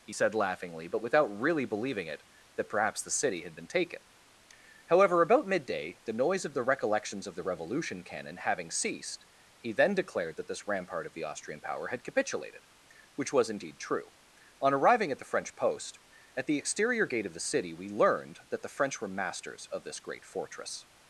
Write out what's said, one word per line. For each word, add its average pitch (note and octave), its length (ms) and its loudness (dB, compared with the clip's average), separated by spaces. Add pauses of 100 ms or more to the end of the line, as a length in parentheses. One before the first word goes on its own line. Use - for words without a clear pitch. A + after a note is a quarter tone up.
He A2 80 -12
said G#2 220 2
laughingly, F2+ 540 -2
but G2+ 140 -2
without C#3+ 260 6
really B2+ 380 0
believing G#2 420 -2
it, D2 160 -10 (320)
that A2 140 -2
perhaps G#2 320 0
the E2+ 100 -8
city F#2+ 300 0
had E2+ 140 -12
been E2+ 120 -14
taken. E3+ 340 -2 (880)
However, F3 340 8
about G#3 260 6
midday, F#2+ 580 -2
the A2 80 -4
noise E3 320 2
of D3 80 -6
the] B2+ 100 0
RECOLLECTIONS G#2+ 640 0
OF F2 80 -10
THE F2 80 -6
REVOLUTION' F2+ 640 -4
cannon D2+ 340 -12
having F2+ 340 -4
ceased, - 540 -6 (340)
he A#2 140 -6
then D#3 220 4
declared F#2 420 -2
that - 100 -10
this - 200 -8
rampart F2+ 400 -4
of D2+ 60 -12
the D#2+ 100 -8
Austrian D2+ 380 -10
power C#2+ 280 -6
had B2 140 -6
capitulated, - 600 -4 (500)
which - 180 -4
was A#2+ 160 6
indeed F2+ 300 -8
true. - 340 -4 (480)
On C#3 120 6
arriving F3 380 6
at B2 80 -2
the - 60 -14
French - 300 -2
post, F2 440 -2 (380)
at C3+ 100 -4
the D3+ 100 2
exterior G#3+ 480 0
gate A#2+ 200 -2
of F2 80 -6
the E2 60 -10
city, F2+ 340 0
we F#2 160 -8
learned G2+ 500 2 (120)
that A#2+ 100 -4
the - 80 -10
French - 320 -2
were G#2+ 80 -6
masters F#2+ 640 -6
of F#2 120 -8
this - 160 -10
great B1+ 240 -10
fortress. - 640 -10 (240)